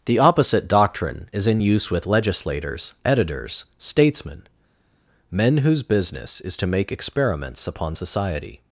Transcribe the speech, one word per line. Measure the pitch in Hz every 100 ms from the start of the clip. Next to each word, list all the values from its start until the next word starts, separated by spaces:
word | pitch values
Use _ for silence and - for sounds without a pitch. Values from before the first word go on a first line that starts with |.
The | - 117
opposite | 147 170 135 107 -
doctrine | 104 101 - 80 - 78
is | 101
in | 101 110
use | 104 104 -
with | 87 90
legislators, | 107 104 87 - 71 82 60 - _
editors, | - 135 82 67 57 - - _
statesmen, | - - 151 147 - 73 _ _ _ _ _ _ _ _ _
men | 90 117 151
whose | 143 156
business | 127 104 87 - - -
is | - -
to | 92
make | 92 98
experiments | - - - 131 78 69 - -
upon | - 80
society. | 80 87 104 98 76 - - _